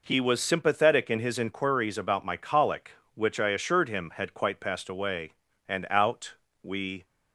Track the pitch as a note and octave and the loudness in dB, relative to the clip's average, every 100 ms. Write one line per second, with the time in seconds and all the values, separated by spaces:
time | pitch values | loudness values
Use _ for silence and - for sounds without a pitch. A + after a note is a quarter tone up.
0 | - C3 B2 A#2+ - E3 D#3 D3 D#3 C#3+ | 0 0 2 0 2 2 2 6 6 6
1 | - A2+ A#2+ A#2+ A2+ - C#3 C3 A2 G#2 | 2 -2 -2 -2 -4 -2 0 0 -2 -4
2 | G2 G2 F#2+ F2 - D3+ B2 D2+ - - | -2 -2 -2 -8 0 2 2 0 -8 -20
3 | _ - G#2+ - G#2 G2 - F3+ C#3+ G2+ | _ -2 -2 0 0 0 0 0 0 -4
4 | E2 - F#2+ - G#2 G2+ G2+ F#2 - F#2+ | -6 -8 -8 -2 -2 -2 -6 -6 -8 -6
5 | G2 F2+ D#2 _ _ _ - F#2+ F2+ G2+ | -4 -4 -8 _ _ _ -8 -6 2 4
6 | G#2+ A#2 - - _ _ F#2+ G2 F#2+ F#2 | 4 0 -14 -18 _ _ -10 -6 -6 -10
7 | _ _ _ | _ _ _